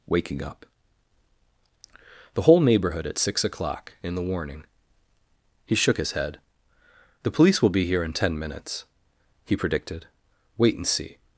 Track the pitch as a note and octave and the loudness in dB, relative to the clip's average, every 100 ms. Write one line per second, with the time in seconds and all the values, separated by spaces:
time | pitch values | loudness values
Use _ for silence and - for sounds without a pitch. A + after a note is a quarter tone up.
0 | - F2 - C#2 C#2+ - - _ _ _ | 0 -2 -2 -8 -8 -12 -20 _ _ _
1 | _ _ _ _ _ _ _ _ - - | _ _ _ _ _ _ _ _ -20 -20
2 | - - - - F#2+ F3 C#3 G#2+ F2+ E2 | -20 -20 -8 2 6 8 8 4 2 -4
3 | D#2 - - - G#2 - D#2+ C#2 - - | -6 -4 -4 -2 -4 -4 -8 -8 -12 -12
4 | F2 F2+ F2+ F#2 D2+ C2+ - _ _ _ | -8 -4 -4 -4 -6 -12 -18 _ _ _
5 | _ _ _ _ _ _ - - - A#2 | _ _ _ _ _ _ -4 0 0 0
6 | D2+ D#2 D2 - _ _ _ _ _ _ | -4 -6 -6 -8 _ _ _ _ _ _
7 | _ _ A#2+ - F3 F#3+ G#2+ F#2 F2 F2+ | _ _ -4 4 4 6 2 2 0 -2
8 | E2 D#2 F#2+ D#2 D#2 C#2 - - - _ | -2 -2 -2 -2 -8 -10 -12 -14 -16 _
9 | _ _ _ _ - G2 E2+ D#2 - D#2+ | _ _ _ _ -4 -2 0 -2 -4 -14
10 | - _ _ _ _ - A#2 - - - | -14 _ _ _ _ 0 0 2 -6 -6
11 | D2 - _ | -8 -18 _